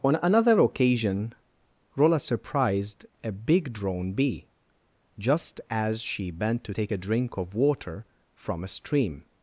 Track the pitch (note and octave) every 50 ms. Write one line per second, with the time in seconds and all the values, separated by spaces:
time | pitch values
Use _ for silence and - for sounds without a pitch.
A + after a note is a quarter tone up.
0 | - C3+ D3 D#3+ - F3 G3 A#3 A3 A#3 A3+ G3+ C3+ A#2 - - B2+ B2+ B2+ A#2
1 | A2 G2+ F#2+ G2 G#2+ A2+ - _ _ _ _ _ _ _ _ _ _ _ _ C3+
2 | C#3+ D#3+ E3+ D3 - - B2+ A2 - - - C#3+ C3 G#2+ G2 G2+ G2+ G#2 - _
3 | - - _ _ - A2+ G2 G2+ A2 C#3 E3 F#3+ D#3 C3+ A2+ G#2 G2 F#2+ F#2 F2+
4 | F2+ F#2 G2 A#2 C#3 C#3 F#2 C#2+ - _ _ _ _ _ _ _ _ _ _ _
5 | _ _ _ - G2+ A#2+ D3 E3 - - - - - _ A2+ A2 A2 A2 A2 A2
6 | - - - - G2 F2+ E2 E2+ G#2+ A2 A#2 A#2 - - G2 - G#2+ G2 G#2+ F#2
7 | F#2 G2 A2 A#2+ B2+ A#2+ - G2 F#2 F2 G2 A2 C3+ D3 C#3+ - - - E2 G2
8 | A2 _ _ _ _ _ _ _ - - F#2 E2 F2+ F#2+ - - - - D3 D3
9 | B2 F2 D2 C#2+ - _ _ _